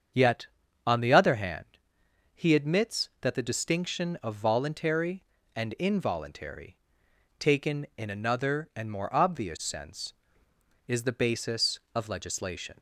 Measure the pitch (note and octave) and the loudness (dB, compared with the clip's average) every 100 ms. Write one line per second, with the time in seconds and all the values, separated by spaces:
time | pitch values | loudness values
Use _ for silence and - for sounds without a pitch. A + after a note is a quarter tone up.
0 | _ B2+ B2 A#2 - _ _ _ - A#2 | _ 4 4 4 -10 _ _ _ 2 2
1 | A#2+ D3+ F#3+ A#2 F#2+ E2 - _ _ _ | 8 8 8 2 -2 -6 -12 _ _ _
2 | _ _ _ _ E3+ D3+ D3 F3+ A3+ - | _ _ _ _ 4 4 4 0 0 -4
3 | - _ B2+ - B2+ - - E3+ F3 - | -6 _ -2 -2 -4 -4 -2 -2 -2 -4
4 | F3 E3+ A2+ G#2+ A2 A#2 C#3+ D#3 D#3+ D#3+ | -4 -4 -6 0 2 2 0 -2 -2 0
5 | E3+ F#3+ _ _ _ - A2+ - F#3 G3+ | -2 -6 _ _ _ -6 -6 -2 0 0
6 | A#2 E2+ D2 - D2 C#2+ D#2+ _ _ _ | 0 -4 -6 -10 -12 -12 -16 _ _ _
7 | _ _ _ _ D3+ C#3+ D3+ D3 C#3+ - | _ _ _ _ 2 2 2 -4 -8 -10
8 | G#2+ G2+ A2+ B2+ C#3 D3 D#3+ - A2 G2+ | -8 -4 -2 0 0 -2 -6 -10 -6 -6
9 | G2 C#3 F#3 D#3+ F#2+ D#2 - D2+ D2 - | -2 2 2 0 -6 -6 -8 -8 -12 -12
10 | - _ _ _ _ _ _ _ - B2 | -14 _ _ _ _ _ _ _ -4 -2
11 | A#2+ A#2 A#2+ A2+ - A#2 - - _ A#2+ | -2 0 0 0 -4 -2 -2 -2 _ -6
12 | G#2+ F2 F2+ - F#2+ E2+ - - | -4 -8 -6 -6 -6 -6 -10 -14